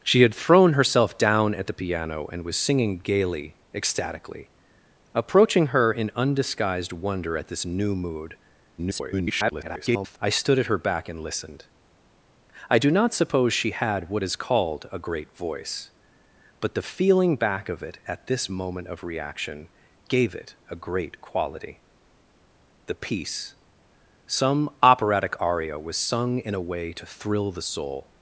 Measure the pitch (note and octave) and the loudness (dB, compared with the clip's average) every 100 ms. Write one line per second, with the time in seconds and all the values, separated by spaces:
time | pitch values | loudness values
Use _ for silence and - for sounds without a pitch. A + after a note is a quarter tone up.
0 | - B2 A#2+ A2+ - F3+ F#3 C#3+ C3 B2+ | 2 6 6 4 6 8 8 6 4 4
1 | A2 - A2 G#2+ G#2+ F#2+ G2 F#2+ F2+ E2+ | 4 4 4 4 2 0 -6 -4 -2 -2
2 | D#2+ D#2 D2+ F2 E2+ E2 - C#3 A2 F2+ | -2 -6 -6 -8 -6 -4 0 2 0 -2
3 | - G2+ F#2 E2 D2+ - _ - - - | 0 0 2 -2 -8 -18 _ -6 -4 -4
4 | F2+ E2 - - - _ _ _ _ _ | -4 -8 -12 -16 -16 _ _ _ _ _
5 | _ A#2+ - F#3+ A3 F#3 D3 C3 A2+ A2 | _ -4 4 6 6 4 4 4 2 2
6 | G#2+ - C3+ C#3 B2+ - G2+ F2+ E2+ E2+ | -2 0 0 0 -2 -2 -2 -2 -4 -6
7 | G2 F#2+ E2 D#2+ - E2+ F2+ F2+ G#2 F#2+ | -4 -4 -4 -4 -6 -8 -4 -2 -2 -2
8 | F2 D#2 D#2+ - _ _ _ - F2 - | -4 -8 -10 -16 _ _ _ -6 -6 -4
9 | C2+ G2 F2 - G#2+ D2+ - - - A2 | -4 -2 -2 0 -2 -2 -10 -6 -2 -2
10 | F#2+ - G#2 - - C3 A#2 G2+ G2+ F2 | -2 -4 -2 0 2 2 2 0 0 -2
11 | - E2 D#2 - - D2 - _ _ _ | -6 -10 -8 -8 -10 -18 -20 _ _ _
12 | _ _ _ _ _ - - A#2 C#3 F3 | _ _ _ _ _ -20 2 4 6 4
13 | A#3 - - C#3 B2 - A2 - A#2 G2+ | 2 0 0 2 2 2 -2 -2 -2 -2
14 | E2+ G#2 F#2+ - - A#2+ F2 D2+ - F#2 | -2 -4 -2 -6 0 2 2 -4 -8 -10
15 | E2+ E2 D#2 - E2+ C#2+ - - - _ | -6 -6 -8 -8 -6 -6 -8 -12 -14 _
16 | _ _ _ _ _ _ - - - - | _ _ _ _ _ _ -4 -4 -6 0
17 | F#3+ F#3 F3+ C#3 G#2+ G2 - E2 D#2+ - | 4 6 4 2 0 -2 -6 -8 -10 -12
18 | - E2+ - B2+ - F#2+ F#2 F2+ F2 E2+ | -10 -10 -4 -4 -2 -6 -6 -6 -10 -10
19 | F2+ D#2+ D2+ - - D2+ D#2 _ _ _ | -8 -8 -8 -10 -10 -10 -16 _ _ _
20 | _ B2+ A#2 E2 - - - E2+ - F#2 | _ 0 0 -2 -16 -20 -16 -14 -4 -4
21 | E2 - - F2+ D2+ D#2 C#2 C#2+ _ _ | -4 -12 -6 -2 -2 -6 -14 -16 _ _
22 | _ _ _ _ _ _ _ _ - - | _ _ _ _ _ _ _ _ -10 -8
23 | - G2+ C#2+ - - - _ _ _ _ | -4 -6 -6 -10 -12 -18 _ _ _ _
24 | _ _ - - C3+ C#3+ D3 - B2+ B2+ | _ _ -8 0 2 2 0 6 6 8
25 | G#2 G2+ F#2+ - F2 E2+ D#2+ D2+ D#2+ D#2+ | 4 2 0 -2 0 0 -2 -6 -6 -6
26 | - A#2 B2 B2 G#2+ G2 E2+ F2 E2+ E2 | -2 -2 0 -2 -4 -6 -4 -6 -6 -10
27 | - - G#2 G#2 G2+ F2 - - C#2+ C2+ | -16 -10 -2 -2 -2 -6 -8 -6 -6 -8
28 | - _ | -12 _